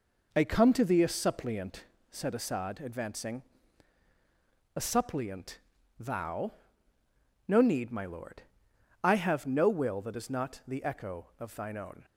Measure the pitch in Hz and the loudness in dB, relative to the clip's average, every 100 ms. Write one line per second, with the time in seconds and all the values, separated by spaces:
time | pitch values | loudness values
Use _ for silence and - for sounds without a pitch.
0 | _ _ _ 156 151 - 240 262 190 175 | _ _ _ 2 2 6 6 6 4 6
1 | 165 - 180 - 127 107 92 - - _ | 4 2 -2 -2 -6 -4 -6 -10 -20 _
2 | _ - 143 113 - 107 92 104 135 120 | _ -6 -6 -4 -4 -4 -4 -6 -8 -6
3 | 113 - 113 120 - _ _ _ _ _ | -6 -6 -8 -8 -12 _ _ _ _ _
4 | _ _ _ _ _ _ _ - - 240 | _ _ _ _ _ _ _ -6 0 0
5 | 240 151 110 95 - - _ _ _ - | 0 -6 -6 -8 -12 -18 _ _ _ -14
6 | 117 107 82 87 202 - _ _ _ _ | -6 -4 -4 -4 -6 -8 _ _ _ _
7 | _ _ _ _ - 208 254 139 117 113 | _ _ _ _ 4 6 6 4 0 -6
8 | 95 85 - - - _ _ _ _ _ | -6 -10 -12 -18 -20 _ _ _ _ _
9 | 180 208 175 156 139 135 185 185 127 98 | 2 2 2 0 0 4 4 4 0 -2
10 | 107 113 - 131 135 - - 135 147 - | -6 -8 -6 -4 -4 -8 -8 -6 -4 -6
11 | 104 87 - _ 113 - 107 107 92 - | -8 -10 -12 _ -12 -8 -8 -8 -10 -14
12 | - | -20